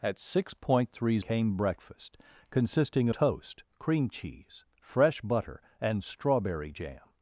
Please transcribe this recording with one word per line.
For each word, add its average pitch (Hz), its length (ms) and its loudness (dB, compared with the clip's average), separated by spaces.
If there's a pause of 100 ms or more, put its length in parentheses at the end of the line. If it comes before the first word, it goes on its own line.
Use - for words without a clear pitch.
At 104 140 -2
six - 380 -4
point 123 360 2
three 117 280 2
came 113 380 0
breakfast, - 600 -4 (340)
consisting 123 600 2
toast, - 540 -2 (140)
cream 151 300 0
cheese, - 540 -14 (180)
fresh 139 400 2
butter, 107 400 -2 (200)
and 110 240 0
strawberry 92 680 -2
jam 76 400 -12 (120)